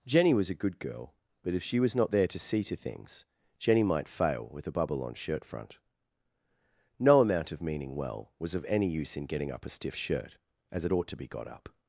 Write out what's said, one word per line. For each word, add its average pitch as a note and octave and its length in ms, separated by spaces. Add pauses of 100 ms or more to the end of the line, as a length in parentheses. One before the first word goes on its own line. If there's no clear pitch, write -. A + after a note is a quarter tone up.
Jenny D#3+ 280
was G2 160
a F#2 60
good G2 240
girl, A#1+ 340 (280)
but F2+ 120
if F2+ 80
she B2 180
was B2 140
not A#2 160
there G2 180
to - 100
see A2 260
to F2+ 120
things, - 500 (320)
Jenny A2+ 260
might E2 240
fail B1 420
with C#2+ 160
a D#2+ 60
bubble C#2+ 320
on A#1+ 100
shirt - 300
front. - 340 (1200)
No C#3 220
amount F2+ 320
of D#2 100
meaning C#2+ 340
well A#1 420
was E2 160
of E2+ 120
any G2+ 220
use D#2+ 280
in C#2+ 100
getting C#2+ 260
up - 140
a C#2+ 40
stiff - 240
shirt - 440 (340)
as E2+ 120
it F2 80
ought F2 160
to - 80
be C2 120
got A1+ 200
up. - 220 (180)